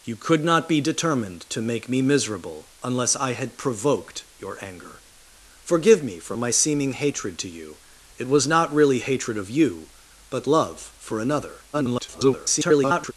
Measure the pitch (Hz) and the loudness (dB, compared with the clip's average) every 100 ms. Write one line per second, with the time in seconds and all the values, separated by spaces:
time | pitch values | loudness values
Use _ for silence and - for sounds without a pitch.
0 | - 110 - 160 165 165 165 156 147 156 | -10 -8 2 2 4 2 4 2 2 0
1 | 170 135 101 87 - 123 113 117 123 127 | 0 0 -2 -10 -8 -6 -4 -4 -2 2
2 | 131 143 107 101 85 78 - - 123 123 | 4 2 2 -6 -8 -14 -16 -8 -4 -2
3 | 123 - 131 117 127 - 139 107 139 113 | 0 0 -2 -2 -6 -4 -4 0 0 0
4 | - - - - 98 - 98 87 82 - | -4 -16 -16 -14 -12 -10 -12 -14 -18 -20
5 | - - - - - - - 170 175 208 | -20 -20 -20 -20 -20 -18 0 4 6 6
6 | 135 85 - 117 120 113 156 147 139 117 | 4 -8 -8 -4 0 2 2 0 -2 0
7 | 147 - 107 82 95 82 78 76 - - | -2 -2 -8 -8 -12 -12 -16 -18 -20 -20
8 | - - 123 143 131 165 160 147 143 127 | -20 -10 2 2 4 2 2 4 4 4
9 | 135 127 - 107 95 135 143 82 78 - | 0 -2 -2 -6 -4 2 2 0 -14 -20
10 | - - - 127 127 156 101 80 - - | -20 -20 -10 -6 0 2 0 -6 -18 -18
11 | - 110 120 147 87 - - 151 131 120 | -8 -4 0 -2 -4 -16 -6 -2 -2 -2
12 | - - 135 127 - - 175 147 135 170 | -6 2 2 2 -2 -2 4 4 4 0
13 | - | -2